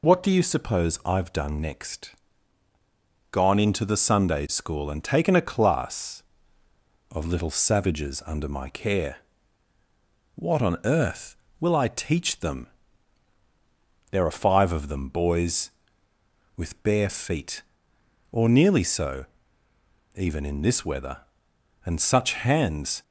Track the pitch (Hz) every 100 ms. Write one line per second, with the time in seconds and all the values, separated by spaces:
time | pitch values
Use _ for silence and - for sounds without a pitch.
0 | 156 180 196 185 - 120 - 98 85 -
1 | - 92 92 - 73 73 78 67 - -
2 | - _ _ _ _ _ _ _ _ _
3 | _ _ _ 95 92 101 104 101 101 104
4 | - 104 92 76 73 - - 76 73 76
5 | - 139 - 180 170 - 107 76 - -
6 | - - _ _ _ _ _ _ _ _
7 | _ 82 82 87 82 - - 104 95 73
8 | 73 67 - 76 71 71 67 - 107 101
9 | 71 67 _ _ _ _ _ _ _ _
10 | _ _ _ - 170 165 104 85 110 160
11 | 107 - - - _ _ 170 160 120 -
12 | - 170 - - 85 65 60 _ _ _
13 | _ _ _ _ _ _ _ _ _ _
14 | _ 98 82 - 104 95 95 82 71 71
15 | 67 85 87 85 85 - - _ _ _
16 | _ _ _ _ _ - 80 - 107 104
17 | 101 - - 85 - - _ _ _ _
18 | _ _ _ 120 113 123 185 165 87 -
19 | 73 65 65 _ _ _ _ _ _ _
20 | _ - 90 76 71 71 87 127 - 69
21 | 65 65 _ _ _ _ _ _ - 85
22 | - 127 - - 120 151 113 76 69 -
23 | _